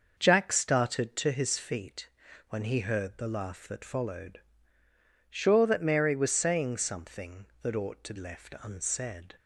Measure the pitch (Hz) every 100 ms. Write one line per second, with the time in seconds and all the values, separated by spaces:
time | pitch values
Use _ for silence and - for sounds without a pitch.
0 | _ _ - 185 196 - - 131 120 -
1 | 113 - 151 131 127 - - 120 95 -
2 | - _ - - _ 110 107 127 101 107
3 | 95 - 117 110 92 90 - - - 135
4 | 117 87 90 - _ _ _ _ _ _
5 | _ _ _ - - 220 226 220 160 151
6 | 151 139 135 - 170 170 131 120 - 92
7 | 85 - 87 92 101 _ 123 110 98 -
8 | - 98 87 85 - - 107 95 - -
9 | 123 87 90 -